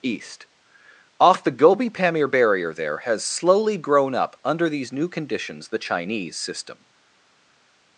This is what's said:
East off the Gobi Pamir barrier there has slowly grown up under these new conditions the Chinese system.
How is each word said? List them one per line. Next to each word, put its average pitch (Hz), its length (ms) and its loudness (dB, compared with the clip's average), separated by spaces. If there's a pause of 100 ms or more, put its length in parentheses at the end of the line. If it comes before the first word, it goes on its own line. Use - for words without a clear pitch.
East - 460 -8 (720)
off 180 240 6
the 156 80 0
Gobi 160 360 6
Pamir 165 400 0
barrier 104 460 2
there 78 260 -4
has 110 240 -2
slowly 208 540 2
grown 139 380 0
up 92 280 -2
under 160 240 0
these 147 240 -6
new 147 160 -4
conditions 107 600 -8
the - 100 -6
Chinese 92 600 -6
system. - 480 -12 (1120)